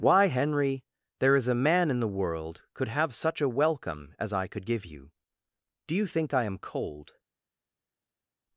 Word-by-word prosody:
Why, 195 +1 +7
Henry, 140 -1 0 0.4
there 135 +1 +6
is 130 -3 +2
a 125 - +3
man 155 +6 +3
in 125 - 0
the 115 - +1
world 85 -5 -4
could 130 - -3
have 145 +5 0
such 160 +7 +1
a 145 - +2
welcome 120 - -1
as 105 -1 -3
I 95 -1 -1
could 100 -1 -9
give 115 -1 -2
you. 75 -4 -16 0.8
Do 160 - -1
you 210 +1 +1
think 160 -4 -2
I 130 -3 +3
am 95 -3 -5
cold? 75 -4 -8
125 Hz, 175 wpm, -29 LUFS, 95-150 Hz, 0.8 s, Why